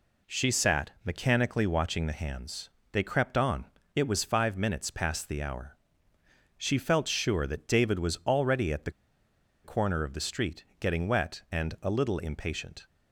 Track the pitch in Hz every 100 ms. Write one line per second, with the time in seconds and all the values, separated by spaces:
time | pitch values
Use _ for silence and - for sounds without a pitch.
0 | _ _ _ - 131 120 104 76 - -
1 | - - 131 120 120 117 104 82 80 82
2 | 80 73 76 65 64 - - _ _ 104
3 | 95 139 123 123 131 71 - _ _ -
4 | 143 101 - 113 113 95 107 73 - -
5 | 82 76 - 73 73 64 71 _ _ _
6 | _ _ _ _ _ _ - 135 - 160
7 | - - - 92 69 73 - 117 113 98
8 | 85 - - 135 131 131 90 73 - -
9 | _ _ _ _ _ _ - - 104 85
10 | 73 69 - - 107 - - _ 98 85
11 | 90 117 80 - - 82 80 - 95 110
12 | 135 87 80 73 85 78 85 - - _
13 | _